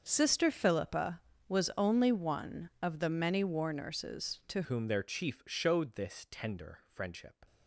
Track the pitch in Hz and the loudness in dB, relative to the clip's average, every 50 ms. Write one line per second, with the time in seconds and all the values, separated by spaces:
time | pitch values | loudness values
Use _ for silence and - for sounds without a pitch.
0 | _ - - - 302 294 - - 339 320 - - - 190 170 160 156 - - 156 | _ -2 4 4 6 4 6 4 4 2 2 4 4 4 4 4 0 -2 -2 -2
1 | 151 - 170 - _ - - _ _ - 190 190 175 - - - 202 202 226 240 | -2 -2 -4 -8 _ -20 -20 _ _ 0 0 2 2 2 0 2 4 4 6 6
2 | 247 247 240 196 170 160 147 - - - - - 170 170 _ _ - 180 156 151 | 6 4 4 2 0 -2 -2 -2 -4 -8 -10 -10 -10 -12 _ _ -4 -4 -2 0
3 | 170 160 160 165 165 170 185 196 196 190 165 156 156 160 151 143 - - 156 - | -2 0 0 0 0 0 2 0 0 0 0 -2 -2 -2 -2 -4 -6 -6 -8 -6
4 | - 71 60 - - - - - _ - - 196 165 - 127 117 113 110 107 101 | -8 -8 -8 -6 -6 -8 -8 -10 _ -6 -4 -4 -2 0 -2 -2 0 2 0 0
5 | 101 - - - 185 147 - - _ - - - - 165 170 170 156 120 - - | 0 -2 -6 -4 -4 -4 -4 -6 _ -8 -6 0 2 4 4 4 2 -2 -4 -6
6 | 98 92 - - - _ - - - 110 101 90 82 78 85 - _ _ _ - | -6 -6 -6 -14 -16 _ -12 -8 -6 -6 -6 -6 -10 -12 -14 -18 _ _ _ -8
7 | 98 90 85 - - - - _ - _ _ _ _ | -8 -6 -6 -12 -16 -18 -20 _ -20 _ _ _ _